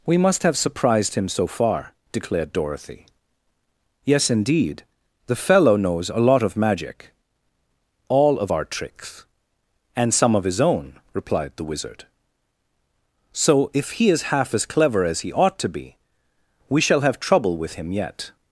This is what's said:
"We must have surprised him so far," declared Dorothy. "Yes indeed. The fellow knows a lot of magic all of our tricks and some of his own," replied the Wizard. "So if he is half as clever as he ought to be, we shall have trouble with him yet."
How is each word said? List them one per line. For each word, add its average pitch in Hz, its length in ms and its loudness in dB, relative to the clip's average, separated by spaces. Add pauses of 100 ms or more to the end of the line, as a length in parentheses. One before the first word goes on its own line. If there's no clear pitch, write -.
"We 165 120 2
must 185 260 2
have 165 140 2
surprised 113 580 0
him 98 140 -2
so 92 160 0
far," 95 480 -2 (180)
declared 85 420 -4
Dorothy. 73 520 -6 (1000)
"Yes 139 280 2
indeed. 110 520 0 (440)
The 123 80 -2
fellow 160 400 6
knows 90 340 -2
a 113 100 -4
lot 123 220 4
of 104 160 -2
magic 95 560 -4 (960)
all 143 320 2
of 95 120 -4
our 78 140 -2
tricks - 600 -14 (680)
and 120 200 0
some 117 200 4
of 98 100 2
his 92 140 -2
own," 95 400 -2 (140)
replied 78 460 -4
the 82 60 -8
Wizard. 76 420 -10 (1200)
"So 139 440 2
if - 260 -2
he 233 80 4
is 165 260 0
half 135 200 -2
as 107 100 -2
clever 123 400 0
as 82 160 -2
he 92 140 -10
ought 185 240 0
to 110 100 -4
be, 69 300 -10 (720)
we 143 120 2
shall 147 200 2
have 135 180 0
trouble 110 380 2
with 80 180 -8
him 82 160 -10
yet." 95 400 -8 (220)